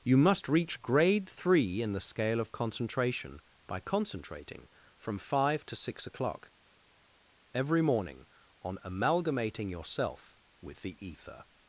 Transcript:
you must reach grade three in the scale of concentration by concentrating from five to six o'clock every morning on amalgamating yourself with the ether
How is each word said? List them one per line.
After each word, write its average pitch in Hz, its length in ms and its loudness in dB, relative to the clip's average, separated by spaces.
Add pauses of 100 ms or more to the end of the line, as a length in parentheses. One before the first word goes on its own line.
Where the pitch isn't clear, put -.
you 127 140 6
must 175 320 6
reach 165 320 0
grade 185 480 4
three 113 540 2
in 107 100 -2
the 98 60 -2
scale 113 400 0
of 113 120 -4
concentration 117 880 -2 (280)
by 92 120 -4
concentrating - 880 -6 (300)
from 101 220 -6
five 143 480 0
to - 80 -10
six - 320 -6
o'clock - 420 -6 (1040)
every 147 260 2
morning 98 460 0 (340)
on 92 240 -6
amalgamating 117 880 0
yourself - 680 -6 (240)
with - 220 -14
the 92 160 -8
ether - 460 -14 (240)